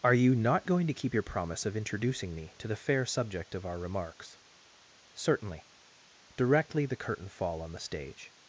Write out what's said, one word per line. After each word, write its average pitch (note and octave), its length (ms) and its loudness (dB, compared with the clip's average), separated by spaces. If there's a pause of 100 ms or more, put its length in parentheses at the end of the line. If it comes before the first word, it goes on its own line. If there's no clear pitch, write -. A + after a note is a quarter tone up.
Are B2 120 6
you B2+ 200 8
not A#2+ 300 2
going F3+ 220 2
to C#3+ 80 0
keep B2+ 200 -2
your G#2+ 80 4
promise E2+ 440 -4
of G2+ 100 -2
introducing G#2+ 580 -2
me D#2+ 240 -10
to A2+ 100 -10
the G#2+ 80 -2
fair C3+ 280 0
subject G#2 500 -4
of F#2 120 -6
our F2 120 -6
remarks?" F2 640 -6 (720)
"Certainly, G2 560 -2 (680)
directly C#3+ 480 4
the C3 100 -4
curtain - 320 -6
fall E2+ 340 -4
on E2 120 -8
the - 60 -10
stage." - 540 -10 (160)